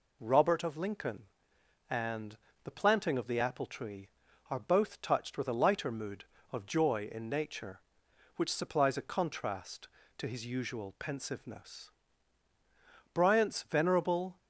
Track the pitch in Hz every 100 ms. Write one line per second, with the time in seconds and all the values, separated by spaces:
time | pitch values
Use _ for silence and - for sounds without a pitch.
0 | _ _ 113 135 156 165 170 151 196 208
1 | 131 107 101 _ _ _ _ _ _ 123
2 | 113 113 107 110 _ _ - - 202 214
3 | 190 131 110 120 123 123 135 - 113 98
4 | 95 _ _ _ _ 131 104 104 107 -
5 | - 151 - - 127 117 165 202 135 113
6 | 107 98 - _ _ 123 98 160 156 110
7 | 104 110 113 143 156 - 101 95 _ _
8 | _ _ _ - 170 - 170 156 139 131
9 | - - 170 - 113 95 - - - _
10 | _ - 127 120 120 127 120 120 98 -
11 | - 139 - 123 - 104 - - - _
12 | _ _ _ _ _ _ _ _ _ -
13 | _ - 180 220 208 - - 151 170 180
14 | 175 175 185 -